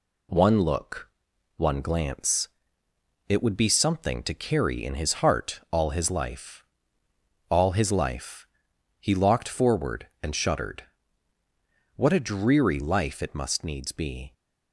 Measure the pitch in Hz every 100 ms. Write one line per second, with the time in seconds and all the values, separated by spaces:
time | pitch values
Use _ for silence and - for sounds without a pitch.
0 | _ _ _ 85 98 110 82 71 - -
1 | - _ _ _ _ - 80 71 69 82
2 | 73 67 - - - _ _ _ _ _
3 | _ _ _ 101 117 95 110 - 151 165
4 | - 62 - 78 - 151 90 60 57 67
5 | 78 - 156 65 - - _ 82 78 82
6 | 80 90 64 73 - - _ _ _ _
7 | _ _ _ _ _ - 92 92 104 98
8 | 67 62 - - - _ _ _ _ _
9 | - 92 98 117 - - 123 104 67 57
10 | - _ 76 - 95 76 52 - - _
11 | _ _ _ _ _ _ _ _ _ -
12 | - 185 107 101 110 147 113 71 71 95
13 | 76 - 76 76 67 - 85 69 67 -
14 | 78 64 65 _ _ _ _